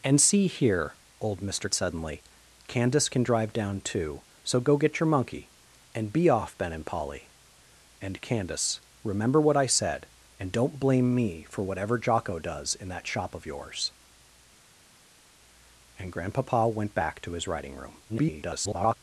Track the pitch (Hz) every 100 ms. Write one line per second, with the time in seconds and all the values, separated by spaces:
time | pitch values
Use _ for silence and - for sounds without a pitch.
0 | 135 143 - 202 185 - 127 90 76 -
1 | - - 110 98 101 - 101 - 92 82
2 | 80 71 - - - - - 127 123 139
3 | - 127 120 117 110 117 101 98 - 104
4 | 78 71 - - - 127 120 147 151 -
5 | 165 147 117 - - - - - - 113
6 | 107 135 170 117 87 - 90 80 78 85
7 | 73 71 - - - - - - - -
8 | 98 92 - 117 87 76 - - - -
9 | 113 98 113 151 151 143 135 - 98 69
10 | - - - - 92 113 135 143 135 127
11 | 123 123 113 80 - - 95 92 104 120
12 | 123 113 - 85 82 73 73 - 95 90
13 | - 107 92 - - 71 - - - -
14 | - - - - - - - - - -
15 | - - - - - - - - - -
16 | 95 87 90 135 127 120 113 107 104 -
17 | 80 - - 85 92 78 69 69 65 -
18 | - 110 151 76 85 - 98 95 107 -